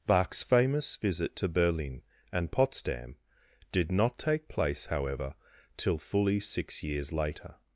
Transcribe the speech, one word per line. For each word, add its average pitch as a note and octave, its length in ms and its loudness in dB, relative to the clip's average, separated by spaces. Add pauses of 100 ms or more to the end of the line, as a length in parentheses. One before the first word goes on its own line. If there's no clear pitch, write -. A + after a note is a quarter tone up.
Bach's F#2 360 4
famous C3 540 2
visit F2 400 0
to G2 100 0
Berlin E2 540 0 (300)
and F2 200 -2
Potsdam B1+ 680 -2 (540)
did F2 200 0
not G2+ 260 2
take D#3 300 -2
place, - 380 -2
however, C#2 500 -4 (420)
till F2 200 0
fully G2+ 420 0
six - 440 -6
years D2 300 -4
later. D2+ 420 -4 (200)